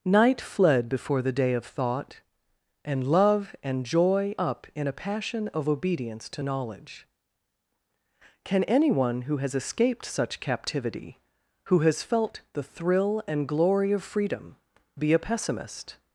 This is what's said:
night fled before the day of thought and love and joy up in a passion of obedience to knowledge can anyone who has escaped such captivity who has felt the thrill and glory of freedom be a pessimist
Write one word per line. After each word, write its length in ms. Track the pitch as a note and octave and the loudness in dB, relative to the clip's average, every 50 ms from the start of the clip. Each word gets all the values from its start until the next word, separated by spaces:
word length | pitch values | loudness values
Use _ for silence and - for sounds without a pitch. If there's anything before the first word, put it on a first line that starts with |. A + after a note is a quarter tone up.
| _ | _
night 380 | F#3 F#3+ G#3 A3+ B3+ C4 - | 4 6 6 6 6 4 0
fled 480 | - - - - F#3+ E3 C#3 B2 A#2 A#2 | -6 -8 2 4 6 6 6 4 2 0
before 320 | C3 B2+ - - C#3+ C3 | -4 -6 -2 0 0 0
the 100 | B2 C3 | 0 0
day 220 | B2 C3+ C3 B2+ B2 | 0 2 0 2 0
of 100 | A#2+ A#2 | -2 -4
thought 580 | - _ - C3 A#2+ B2 C#3 - _ - - _ _ _ _ _ _ _ _ _ _ _ _ _ | -6 _ -4 -2 -2 -2 -4 -6 _ -18 -20 _ _ _ _ _ _ _ _ _ _ _ _ _
and 220 | D3 C#3+ C3 B2+ | -4 -4 -2 0
love 500 | C3+ D3+ F3+ G3+ G#3 G#3 G#3 G3+ - - _ | 2 4 4 4 4 4 0 -2 -8 -16 _
and 240 | - C#3 C3 C3 B2 | -6 -4 -4 -4 -4
joy 500 | A#2 D#3+ E3 F3 F#3 F#3+ G3 G3 G3+ G3+ | 0 2 2 4 4 2 0 -2 -4 -4
up 300 | - F3+ D3 A#2+ - - - _ | -2 -2 -2 -2 -6 -10 -14 _
in 120 | D3 D#3 | -4 -4
a 60 | D#3+ - | -4 -4
passion 540 | - - G3 G3+ A3 G#3 - - A3+ G#3+ G#3 | -6 -6 -6 -6 -4 -6 -6 -4 -4 -6 -4
of 200 | - D#3+ C#3 D3+ | -4 -2 0 0
obedience 580 | D3+ C3 F3 F#3 F3+ C#3+ B2 A2+ A2 A2 - | -2 0 0 -2 -2 -2 -4 -8 -8 -10 -12
to 160 | - - - | -12 -8 -6
knowledge 640 | C#3+ C#3 C3+ C3+ B2+ A2+ G#2 - E2+ - - - - _ _ _ _ _ _ _ _ _ _ _ _ _ _ _ _ _ _ _ _ _ _ _ - - _ _ _ | -4 -4 -4 -4 -4 -6 -10 -12 -16 -20 -20 -20 -20 _ _ _ _ _ _ _ _ _ _ _ _ _ _ _ _ _ _ _ _ _ _ _ -20 -20 _ _ _
can 200 | - F#3+ F#3+ F#3+ | 0 0 0 2
anyone 600 | - A3 C#4+ D#4+ D#4 G3 C#3 B2+ A#2+ A#2+ B2+ B2 | 4 4 4 4 4 4 2 2 0 0 -4 -2
who 140 | C#3 D3+ | -4 -2
has 160 | C3 C#3 C3+ C3 | -2 -2 -2 -2
escaped 500 | C3+ - - - - A#3 C4 A#3+ _ - | -4 -4 -4 0 2 2 2 2 _ -10
such 360 | - - - B2 - - - | -8 -2 -2 -2 -2 -4 -8
captivity 800 | - D3 B2 - - - - C#3+ A#2 A#2 - - - - - _ _ _ _ _ _ _ _ _ _ | -4 -4 -4 -2 -4 -6 -6 -4 -4 -4 -6 -6 -12 -12 -18 _ _ _ _ _ _ _ _ _ _
who 140 | - F#3 E3+ | 2 2 4
has 220 | D#3 E3 D3+ - | 4 4 2 2
felt 400 | - - A#3 A3+ A3 - - - _ _ _ | -4 -2 0 0 0 -2 -6 -14 _ _ _
the 100 | D3+ C#3 | -8 -8
thrill 580 | - _ - E3 F3 F3+ F#3+ G3 G3+ G#3+ A3 - | -8 _ -4 -2 0 2 2 2 0 -2 -4 -4
and 200 | - D#3 D3 C#3+ | -4 -2 -2 -2
glory 440 | B2+ D3 D3+ E3 F#3 G3 G3 G3 G3 | -2 0 2 2 4 4 2 2 0
of 100 | G3+ G3 | 0 -2
freedom 540 | - - - G#3 G#3 G3 - G#2+ - - - _ _ _ _ _ _ _ _ | -4 -4 -2 -2 0 0 -4 -6 -8 -16 -20 _ _ _ _ _ _ _ _
be 160 | C#3 D3+ D3+ D#3 | -2 2 4 4
a 60 | D#3+ | 4
pessimist 800 | - - A3+ A3 - - B2+ G2+ - - - - - - - _ _ _ | 2 -2 -4 -4 -2 -4 -4 -4 -6 -10 -12 -16 -16 -16 -20 _ _ _